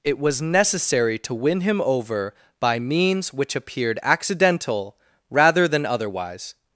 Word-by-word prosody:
It 145 - -1
was 145 -1 -1
necessary 165 - +2
to 115 - -8
win 150 +10 -1
him 205 +2 0
over 110 -6 -2 0.3
by 120 -2 +1
means 180 +9 0
which 140 +1 -4
appeared 115 -3 -4
accidental 170 - +1 0.3
rather 165 +5 +5
than 150 -2 0
otherwise. 95 -8 -6
140 Hz, 135 wpm, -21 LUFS, 115-175 Hz, 0.3 s, rather